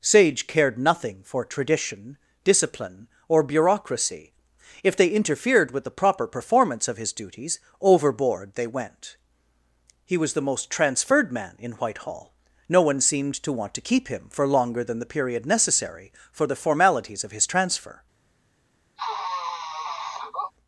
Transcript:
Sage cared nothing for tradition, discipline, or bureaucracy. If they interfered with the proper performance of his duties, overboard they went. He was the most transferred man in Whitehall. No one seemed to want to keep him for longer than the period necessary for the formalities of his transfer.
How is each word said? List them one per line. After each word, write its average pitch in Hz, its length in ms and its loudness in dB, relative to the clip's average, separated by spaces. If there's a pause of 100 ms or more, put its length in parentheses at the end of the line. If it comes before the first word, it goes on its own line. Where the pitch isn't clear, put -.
Sage 170 460 4
cared 135 320 2
nothing 127 440 -2
for 123 220 -6
tradition, 139 720 -4 (260)
discipline, 107 640 0 (200)
or 160 160 4
bureaucracy. 143 880 0 (520)
If 185 140 4
they 185 120 6
interfered 208 640 2
with 131 120 -4
the - 80 -10
proper 190 340 0
performance 147 640 0
of 113 100 -6
his 110 160 -6
duties, 113 460 -10 (200)
overboard 131 760 2
they 120 100 -4
went. 117 500 -10 (920)
He 180 120 -2
was 156 160 -2
the 156 80 -2
most 135 300 -4
transferred 165 600 2
man 107 280 -8
in 120 140 -12
Whitehall. 110 600 -8 (340)
No 180 140 6
one 143 180 2
seemed 139 440 -2
to 151 100 -4
want 107 220 -6
to - 120 -10
keep 247 200 0
him 120 220 -8
for 139 180 0
longer 123 360 0
than 120 140 -6
the 117 80 -8
period 123 400 -6
necessary 98 680 0 (200)
for 151 160 -2
the 135 80 -2
formalities 147 680 2
of 104 80 -12
his 107 140 0
transfer. - 560 -4 (2750)